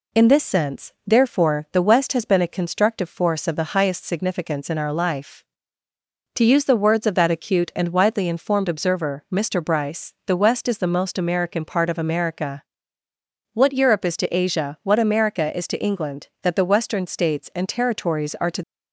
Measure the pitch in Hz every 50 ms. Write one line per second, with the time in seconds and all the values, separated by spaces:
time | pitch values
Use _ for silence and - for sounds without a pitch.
0 | _ _ _ 226 233 226 269 302 - - - 180 151 139 139 - - - _ _
1 | _ - 214 240 269 247 - - 170 156 151 147 151 _ - 185 180 202 220 269
2 | 269 - - 247 220 - 196 185 180 170 - - 175 170 - - 208 226 - -
3 | 180 - _ - 180 170 160 156 - - 151 160 156 - - 196 196 190 180 -
4 | - - 175 151 180 180 180 - - - 147 139 - - 160 156 151 151 147 165
5 | 175 175 151 135 143 - - - _ _ _ _ _ _ _ _ _ _ _ _
6 | _ _ _ _ _ _ _ - 233 226 262 285 - - 247 208 202 208 220 220
7 | - 214 180 185 170 165 170 165 - - 190 175 175 - _ - 175 175 170 180
8 | 190 220 220 208 185 175 165 170 _ - 208 202 196 180 160 156 - 185 185 175
9 | 165 147 139 143 _ _ 185 190 214 - - 180 156 - 165 151 147 143 160 -
10 | - - _ _ _ - 185 175 202 220 247 - - 254 226 - 202 175 175 180
11 | 190 185 - - 175 170 175 180 175 170 - 165 160 - - 175 165 170 160 165
12 | 160 160 165 170 175 165 - - 156 139 139 143 _ _ _ _ _ _ _ _
13 | _ _ _ _ _ _ _ _ _ _ _ 214 254 285 285 254 269 262 220 190
14 | - 175 165 - 185 - - 185 180 185 - 170 147 139 156 _ _ 190 202 226
15 | 226 214 208 220 220 214 _ - 156 151 - 170 165 - - - - 208 202 -
16 | 160 147 139 143 - _ _ _ - 180 170 - 185 175 196 220 233 - - 196
17 | 185 - - - 180 160 151 139 - - _ 180 185 - - - 247 247 214 -
18 | - 175 160 151 151 151 - - - 175 - - 170 _ _ _ _ _